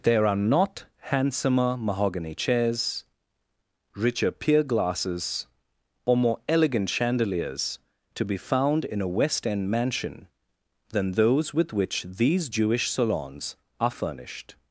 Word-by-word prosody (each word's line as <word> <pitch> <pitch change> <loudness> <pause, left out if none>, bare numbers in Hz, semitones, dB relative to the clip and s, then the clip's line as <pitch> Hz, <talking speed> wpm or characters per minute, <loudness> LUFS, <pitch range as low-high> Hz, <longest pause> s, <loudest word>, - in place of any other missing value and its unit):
There 115 -2 +5
are 105 -1 +3
not 165 - +2 0.2
handsomer 130 -2 +1
mahogany 95 -7 -2
chairs, 115 +1 0 0.9
richer 120 +3 +1
pier 150 0 +3
glasses, 90 -8 -1 0.6
or 125 0 +4
more 120 -2 +2
elegant 150 -11 +3
chandeliers 100 - -1 0.4
to - - -2
be 100 -1 -2
found 140 +10 +1
in 105 - -4
a 95 - -1
West 105 +12 +1
end 100 -2 -1
mansion 120 +3 -2 0.6
than 95 -3 -1
those 125 +11 +3
with 165 +2 +1
which 100 -3 -1
these 130 - +1
Jewish 110 0 +1
salons 75 - -2 0.2
are - - +3
furnished. 60 - -8
115 Hz, 120 wpm, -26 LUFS, 100-130 Hz, 0.9 s, There